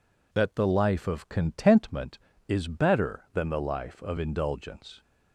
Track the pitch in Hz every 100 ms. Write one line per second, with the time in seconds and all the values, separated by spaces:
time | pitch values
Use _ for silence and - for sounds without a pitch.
0 | _ _ _ 104 104 - 101 95 104 95
1 | - 80 - - 82 - 196 220 - 71
2 | 64 - _ _ - 101 85 80 165 165
3 | 82 - _ 90 82 76 71 69 64 -
4 | - 87 80 78 73 69 - - - -
5 | _ _ _